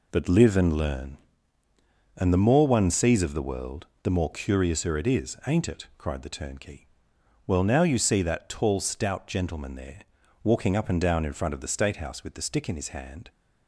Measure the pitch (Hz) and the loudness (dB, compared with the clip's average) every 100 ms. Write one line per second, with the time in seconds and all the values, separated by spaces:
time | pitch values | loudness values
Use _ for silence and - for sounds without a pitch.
0 | _ 87 73 92 120 95 90 78 76 67 | _ -4 2 6 6 6 2 2 -2 -4
1 | 67 69 _ _ _ _ _ _ _ _ | -10 -16 _ _ _ _ _ _ _ _
2 | _ - 90 90 104 139 151 117 92 - | _ -2 2 4 6 6 6 4 4 2
3 | 120 117 82 76 67 64 64 73 - _ | 2 4 2 -4 -6 -8 -10 -12 -16 _
4 | 104 90 76 - - 98 87 80 92 76 | -2 0 -2 -4 0 2 2 0 -2 -2
5 | 98 120 65 - - 165 - - - _ | 0 -2 -4 -10 -2 -2 -2 -10 -16 _
6 | 87 67 60 - 71 67 - 71 _ _ | -8 -8 -12 -10 -10 -12 -16 -20 _ _
7 | _ _ _ _ - 92 95 139 175 117 | _ _ _ _ 0 2 4 4 4 2
8 | - 104 82 82 _ - 110 98 - - | 2 2 0 -4 _ -2 0 0 -4 -4
9 | 104 92 - 101 90 82 67 65 65 90 | -4 -4 -6 -4 -4 -6 -10 -12 -16 -18
10 | - _ _ _ 107 117 104 98 - 87 | -20 _ _ _ 0 2 2 0 0 0
11 | 87 82 76 69 85 71 - - 104 98 | 2 2 -2 -4 -6 -4 -8 -2 -2 -2
12 | 71 - 82 - - 151 - 80 - 71 | -10 -12 -14 -12 -6 -6 -6 -8 -10 -12
13 | 65 71 - _ _ _ | -12 -16 -18 _ _ _